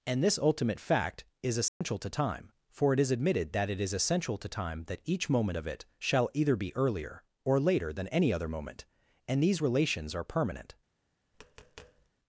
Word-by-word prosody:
And 125 +2 0
this 205 +1 +5
ultimate 140 - +2
fact - - 0 0.2
is 120 -2 0
essential 120 - -1
to - - -7
time. - - -3 0.2
For 140 -1 +2
it 135 - +2
is 140 -2 +4
admitted 135 +10 +1
that 100 -1 0
it 100 0 -3
is 100 0 -1
essential 130 - +1
to - - -9
time 80 -2 -6
that 90 - -8
each 170 +1 -1
moment 110 - +2
of 80 - -5
it - - -7
shall 125 -3 +2
either 145 -3 +3
be 100 -1 -6
earlier 120 - -1 0.2
or 135 +1 +4
later 155 - +2
than 95 +2 -6
any 165 -2 +3
other 85 -1 -2
moment; 80 -4 -9 0.4
and 135 +3 +1
these 175 -1 +3
relations 130 - +1
are 85 -1 -4
permanent. - - -3
125 Hz, 185 wpm, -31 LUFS, 95-145 Hz, 0.4 s, this